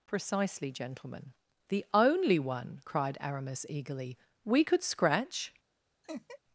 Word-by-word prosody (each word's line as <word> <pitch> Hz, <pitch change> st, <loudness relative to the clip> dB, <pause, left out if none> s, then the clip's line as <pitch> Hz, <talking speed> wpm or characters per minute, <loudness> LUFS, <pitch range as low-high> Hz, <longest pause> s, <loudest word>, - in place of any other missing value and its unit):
"Precisely, 195 Hz, -7 st, -2 dB
gentlemen." 130 Hz, +2 st, -11 dB, 0.4 s
"The 200 Hz, +1 st, -1 dB
only 250 Hz, -, +6 dB
one," 130 Hz, -2 st, -6 dB
cried 140 Hz, -3 st, -2 dB
Aramis, 135 Hz, -2 st, -6 dB
eagerly, 135 Hz, -3 st, -8 dB, 0.3 s
"we 255 Hz, +8 st, +5 dB
could 360 Hz, +2 st, +2 dB
scratch." 360 Hz, -, +1 dB
145 Hz, 100 wpm, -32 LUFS, 135-205 Hz, 0.4 s, only